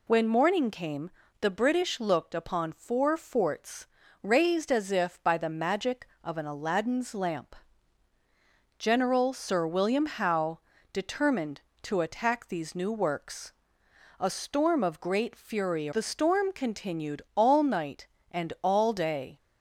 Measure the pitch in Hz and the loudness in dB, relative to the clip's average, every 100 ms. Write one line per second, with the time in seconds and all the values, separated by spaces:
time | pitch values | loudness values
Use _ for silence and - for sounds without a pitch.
0 | - 226 226 226 311 381 247 - 170 143 | 2 2 4 4 4 4 0 -2 -6 -6
1 | 165 - _ _ 214 185 254 339 359 - | -8 -14 _ _ -2 2 2 2 -2 -4
2 | 214 170 - 165 - 175 160 - - 240 | 2 2 2 -8 -4 -4 -4 -8 -4 0
3 | 285 320 - 247 170 139 - - - _ | 0 -2 -2 0 0 -2 -12 -18 -18 _
4 | - _ 190 247 349 339 - 240 190 190 | -20 _ 2 4 4 2 0 -2 2 0
5 | 175 - 175 170 160 160 165 208 247 247 | 0 0 0 2 -2 -4 -2 -2 -2 -6
6 | - _ - 160 151 147 156 185 220 247 | -12 _ -8 -6 -6 -6 0 0 0 -4
7 | 240 208 180 151 - - _ _ _ _ | -4 -4 -4 -4 -10 -20 _ _ _ _
8 | _ _ _ _ _ _ _ _ 214 240 | _ _ _ _ _ _ _ _ 2 2
9 | 247 254 254 254 - 185 165 180 202 269 | 4 2 0 -2 -2 0 0 2 2 2
10 | 302 - 190 165 156 165 _ _ _ 196 | 0 -2 0 2 0 -6 _ _ _ -8
11 | 190 - 285 180 151 143 _ _ - 196 | -8 0 2 2 -4 -10 _ _ -4 -2
12 | 165 - 233 233 - 175 160 180 190 226 | -2 -2 -2 -2 -6 -8 -6 -4 -4 0
13 | 170 143 - - - _ _ _ _ _ | 0 -2 -8 -16 -16 _ _ _ _ _
14 | - _ 185 - - 285 320 330 185 156 | -20 _ -4 -4 -4 0 2 4 0 -2
15 | 175 196 233 - - 214 190 160 147 180 | -2 0 -2 -8 -6 -2 0 -2 -2 -4
16 | - - 311 381 392 - 247 202 202 165 | -4 0 2 2 0 -2 -6 -4 -6 -4
17 | 151 147 - - 233 294 294 190 147 - | -4 -8 -4 2 6 6 4 0 -4 -10
18 | - _ _ 175 165 - 185 202 220 196 | -20 _ _ -6 -6 -2 0 2 2 0
19 | 160 151 127 147 _ _ | -2 -2 -6 -16 _ _